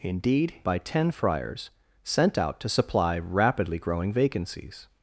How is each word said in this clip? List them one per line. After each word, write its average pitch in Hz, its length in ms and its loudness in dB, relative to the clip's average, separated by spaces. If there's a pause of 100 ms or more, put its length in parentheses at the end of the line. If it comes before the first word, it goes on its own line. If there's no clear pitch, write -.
Indeed, 123 640 0
by 90 140 2
ten 160 340 0
friars, 71 580 -2 (340)
sent - 340 2
out 78 220 -2
to 113 100 -6
supply 87 480 2
rapidly 87 640 2
growing 87 340 -2
vacancies. 107 760 -4 (140)